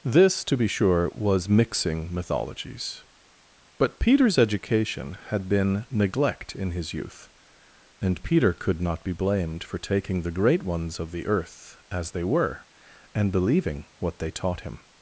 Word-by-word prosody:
This, 185 +8 +6
to 140 - +2
be 120 - +2
sure, 90 -5 +3
was 100 -3 +1
mixing 100 -7 +2
mythologies, 90 0 -5 0.7
but - - +1
Peter's 240 - +6
education 110 -2 +1
had 100 -3 -3
been 100 +2 +1
neglect 105 -5 0
in 95 -2 -4
his 85 -2 -5
youth, - - -10 0.7
and 90 -2 -1
Peter 165 - +4
could 85 -1 -3
not 85 -2 -2
be 95 - -3
blamed 90 -3 -1
for 90 - -7
taking 95 0 -1
the 85 0 -4
great 115 - +3
ones 85 -2 -4
of 80 0 -7
the 85 - -7
earth 105 -5 -3 0.2
as 90 -1 -4
they 85 -2 -4
were, 90 - 0 0.5
and 105 -2 +1
believing 95 - +1
what - - -4
they 80 - -3
taught 90 -2 -3
him. - - -12
95 Hz, 155 wpm, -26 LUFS, 85-105 Hz, 0.7 s, This